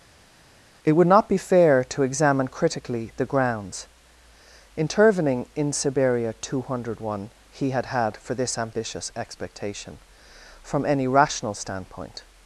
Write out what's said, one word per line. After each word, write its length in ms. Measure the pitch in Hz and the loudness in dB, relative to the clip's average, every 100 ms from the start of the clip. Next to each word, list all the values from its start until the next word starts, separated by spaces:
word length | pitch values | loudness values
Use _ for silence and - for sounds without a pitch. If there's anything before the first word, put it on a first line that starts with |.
| _ _ _ _ _ - - _ | _ _ _ _ _ -20 -20 _
It 100 | - | 2
would 140 | 156 175 | 4 6
not 220 | 202 - | 6 4
be 80 | 196 | -2
fair 460 | - 185 165 131 127 | 4 6 6 6 2
to 160 | - | -2
examine 460 | 131 135 147 135 131 | -2 2 2 2 -2
critically 640 | - 165 - - 120 113 - | -2 -2 -2 -6 -6 -6 -6
the 100 | 127 | -2
grounds 640 | 135 123 110 95 - - _ _ _ _ _ - - _ - | 0 0 -2 -8 -14 -16 _ _ _ _ _ -20 -20 _ -6
INTERVENING 720 | 151 - 220 185 151 123 - | -4 4 4 6 0 0 -4
IN 200 | - 147 | -4 -2
SIBERIA 600 | 143 143 135 131 120 113 | -2 -2 2 2 2 -2
two 300 | 110 - 135 | -6 -6 -6
hundred 360 | 123 127 117 107 | -4 -6 -6 -8
one 320 | 110 104 104 _ _ | -6 -6 -8 _ _
he 180 | - 135 | -6 -2
had 160 | 127 113 | -2 -2
had 320 | 127 113 104 | -2 -2 -4
for 160 | - | -10
this 240 | 120 123 127 | -6 -4 -4
ambitious 540 | 113 113 113 85 - 117 | -6 -6 -8 -10 -10 -10
expectation, 840 | 110 - 92 - 104 101 - 76 - - - - - - | -12 -12 -14 -10 -10 -10 -16 -18 -20 -20 -20 -20 -20 -20
from 200 | - 147 | -6 -4
any 240 | 135 143 127 | 0 0 2
rational 460 | 135 151 - 110 | 4 4 0 -8
standpoint. 720 | 101 - 95 90 - 80 - - _ | -8 -10 -10 -12 -14 -16 -16 -20 _